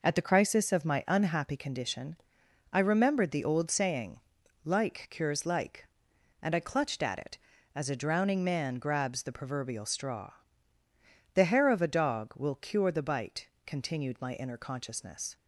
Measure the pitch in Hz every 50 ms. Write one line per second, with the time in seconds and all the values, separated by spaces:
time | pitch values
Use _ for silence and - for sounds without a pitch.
0 | - 170 165 180 - - 185 190 208 - - 220 202 - 196 170 147 160 143 135
1 | - - 175 202 208 170 165 156 143 - 147 - - 143 131 127 123 - - 123
2 | 127 147 165 - _ _ _ _ _ _ _ _ _ _ - 190 190 196 214 220
3 | 233 269 302 262 196 143 - 147 - 147 156 165 165 165 - - 196 185 160 127
4 | 110 87 - - _ _ _ _ _ _ _ _ _ 151 180 208 226 - - -
5 | - _ - - 165 147 147 - - 170 175 160 98 - - - - _ _ _
6 | _ _ _ _ _ _ _ _ - 160 165 170 165 - - 269 294 - - -
7 | 151 113 95 - - - - - _ _ _ _ _ _ _ 143 143 131 139 120
8 | 143 151 160 175 196 196 196 190 180 180 175 170 147 131 127 127 - 147 147 143
9 | 139 127 123 - - 139 123 - 143 127 139 143 131 127 120 107 104 - - -
10 | - 135 120 104 92 92 - - _ _ _ _ _ _ _ _ _ _ _ _
11 | _ - _ _ _ _ _ 185 190 165 220 262 285 277 240 180 170 156 135 165
12 | 156 139 117 110 107 - - - 135 147 135 _ - - - 208 196 185 156 160
13 | 139 151 147 127 107 - _ - - _ _ _ _ - - 139 - - 165 151
14 | 143 131 120 - 131 127 127 - 131 127 120 117 - - 131 123 - - 113 -
15 | - 95 76 - - - - _ _